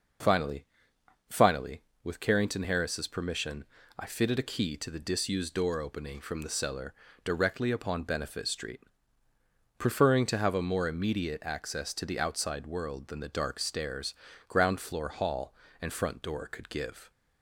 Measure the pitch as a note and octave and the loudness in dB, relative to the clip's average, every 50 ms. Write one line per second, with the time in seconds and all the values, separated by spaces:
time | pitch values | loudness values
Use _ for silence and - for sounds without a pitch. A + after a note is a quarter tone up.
0 | _ _ _ _ - G#2+ F#2+ F2+ D2+ C#2+ C#2+ C#2+ - _ _ _ _ _ _ _ | _ _ _ _ 4 6 6 6 4 -2 -4 -8 -10 _ _ _ _ _ _ _
1 | _ - _ _ _ _ - - A#2+ G2 E2 C#2 B1+ C2+ - - _ _ _ _ | _ -20 _ _ _ _ 6 8 8 8 8 4 -4 -8 -10 -12 _ _ _ _
2 | _ F2 E2+ - - - G#2+ G#2 G#2 G2+ - G2 F2+ F#2 F#2 F2+ E2+ E2 - - | _ -8 -6 -2 2 4 4 6 4 2 0 -2 -2 0 2 0 0 0 -2 -4
3 | - - - F#2 F2 F2 E2 - - D#2 C#2+ D2 C#2+ _ - - - - - - | -6 -4 -4 -4 -4 -2 -2 -2 -4 -4 -6 -8 -12 _ -20 -20 -20 -16 -12 -12
4 | - - - - A#2 A2+ B2 A#2 B2+ - - - G#2 E2 D2 - - - D#2+ D#2+ | -10 -10 0 2 2 2 2 0 -2 -2 -2 0 0 0 -2 -6 -8 -8 -8 -6
5 | D2+ - F#2 - - - F#2+ F#2+ F2+ D#2+ - F#2+ F#2 F2 E2+ D#2 D2+ C#2+ - E2+ | -2 -2 0 0 0 0 0 0 0 -2 0 2 2 2 2 0 -4 -6 -8 -8
6 | D#2 D2 D2+ C#2+ - - F2 D#2+ D2+ D#2 - - - C#2+ C2+ C2+ C2 C#2+ - - | -8 -8 -10 -10 -8 -6 -6 -6 -4 -4 -2 -2 -2 -2 -2 -4 -8 -10 -12 -16
7 | - - - - _ F#2 F2 E2 F#2 F#2 - - B2 A#2+ A#2+ A2+ - G2 F2+ E2 | -20 -20 -20 -8 _ -2 2 4 2 2 2 0 0 0 0 0 0 -2 -2 -2
8 | D#2+ - D#2+ D#2 D2+ - - - - - - - - G#1+ - - - _ _ _ | 0 -2 -2 -2 -2 -4 -6 -6 -6 -6 -6 -6 -8 -12 -12 -14 -16 _ _ _
9 | _ _ _ _ _ _ _ _ _ _ _ _ _ _ _ _ - B2 - - | _ _ _ _ _ _ _ _ _ _ _ _ _ _ _ _ 0 0 6 6
10 | C#3 C3+ C3 B2+ B2 - - G#2 G#2+ G2+ F#2 F#2 F2+ F2+ F#2 F#2 F2 E2 D#2+ E2+ | 8 8 8 6 4 2 0 2 2 2 2 2 2 2 2 2 2 0 0 0
11 | F#2+ G#2+ G#2 - F2 D#2+ D2+ D2+ - D#2+ D2+ C#2+ - - - D#2 C#2+ - - - | 0 0 0 0 -2 -2 -4 -4 -4 -6 -6 -6 -6 -6 -6 -6 -6 -4 -6 -6
12 | F#2+ E2+ F#2 - D#2 E2 - - - F2 D2 C#2+ C#2+ D2+ E2 F2+ E2 D2+ C#2 C#2 | -4 -4 0 0 0 0 0 -2 -4 -2 -4 -4 -6 -6 -6 -4 -4 -4 -6 -8
13 | C#2+ - - D#2 D2 D2+ - E2 D2 C2+ - - - - - F2 D#2 C#2 C2 C2+ | -8 -10 -8 -8 -8 -6 -2 -2 -2 -2 -2 -4 -6 -4 -4 -4 -4 -4 -6 -6
14 | - - - - - - - - - _ - F#2 F#2 F#2 F#2+ - - - E2+ D#2+ | -8 -8 -10 -10 -20 -20 -20 -20 -20 _ 6 6 6 6 4 0 -4 -6 -4 -4
15 | D2+ D2 - - F#2+ E2+ C#2+ B1+ C2+ - _ - - - - - E2+ D#2+ - - | -4 -4 -2 -2 -2 0 0 -2 -6 -8 _ -20 -20 -20 -12 -8 -8 -6 -2 0
16 | G2 D#2 - - - - D2+ C#2+ - - - - - - - D2 C2+ A#1+ - - | 0 -2 -2 -6 -6 -6 -4 -6 -6 -8 -12 -14 -12 -8 -6 -6 -6 -6 -8 -16
17 | - - _ _ _ _ _ _ | -20 -20 _ _ _ _ _ _